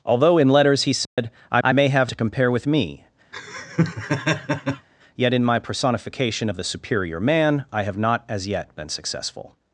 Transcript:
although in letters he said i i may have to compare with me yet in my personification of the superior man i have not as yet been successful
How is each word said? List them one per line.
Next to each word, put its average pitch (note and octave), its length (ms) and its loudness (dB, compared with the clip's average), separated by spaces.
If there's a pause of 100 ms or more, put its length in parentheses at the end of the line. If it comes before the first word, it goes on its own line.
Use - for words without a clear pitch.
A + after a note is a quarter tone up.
although C#3+ 360 4
in C3+ 100 6
letters C#3+ 340 6
he C#3 100 0
said - 360 -4 (220)
i A#2+ 120 4
i C3 100 2
may C#3 160 4
have C3 240 2
to A#2+ 80 -10
compare B2 360 0
with B2 160 0
me G#2+ 400 -2 (2000)
yet B2 160 2
in B2 120 2
my A#2+ 140 2
personification A#2 880 -2
of G2+ 100 -4
the F2+ 80 -8
superior F2+ 560 -4
man D3 520 0
i G#2+ 120 -2
have G2 120 -6
not A2+ 320 0
as G2+ 180 -6
yet F#2 280 -6
been D2+ 160 -12
successful - 640 -10 (200)